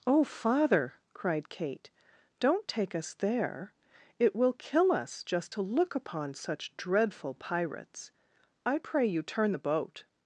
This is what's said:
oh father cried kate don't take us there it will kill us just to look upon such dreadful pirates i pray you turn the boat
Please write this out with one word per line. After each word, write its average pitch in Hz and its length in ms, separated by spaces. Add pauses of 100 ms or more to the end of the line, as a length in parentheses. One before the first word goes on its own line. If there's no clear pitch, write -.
oh 294 160
father 226 720 (180)
cried 156 360
kate - 400 (500)
don't 349 280
take 202 280
us 160 180
there 202 600 (440)
it 240 180
will 254 180
kill 349 380
us - 320
just - 280
to 208 100
look 254 340
upon 151 380
such - 440
dreadful 185 560
pirates - 800 (540)
i 262 120
pray 277 280
you 165 180
turn 214 300
the 160 80
boat - 460 (220)